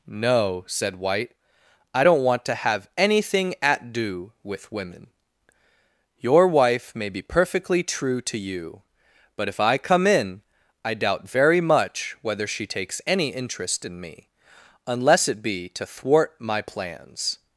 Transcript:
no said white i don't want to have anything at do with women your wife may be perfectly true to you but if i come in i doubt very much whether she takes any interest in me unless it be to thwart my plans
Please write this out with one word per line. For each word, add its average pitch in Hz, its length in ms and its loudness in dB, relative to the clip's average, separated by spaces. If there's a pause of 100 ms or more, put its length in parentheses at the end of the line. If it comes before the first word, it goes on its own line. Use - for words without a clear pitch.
no 107 600 0
said 101 280 -4
white 95 400 -4 (580)
i 131 100 2
don't 151 220 6
want 123 220 0
to 123 100 -2
have 107 420 -2
anything 196 640 2
at 135 300 0
do 104 420 -4 (100)
with 98 280 -10
women 90 360 -10 (1120)
your 156 280 6
wife 127 480 2
may 107 140 -6
be 95 120 -6
perfectly 180 640 0
true 127 380 -4
to - 160 -8
you 95 460 -8 (520)
but 104 140 -2
if 95 100 -8
i 113 180 4
come 180 300 2
in 107 340 0 (420)
i 113 100 -4
doubt 98 360 -2
very 156 320 4
much 151 600 0
whether 107 260 -2
she - 180 -6
takes - 400 -8
any 170 240 0
interest 117 560 -6
in 90 140 -12
me 85 280 -16 (600)
unless 127 400 4
it 110 140 -4
be 95 280 -4
to - 160 -10
thwart - 540 0
my 107 220 -4
plans - 800 -10 (180)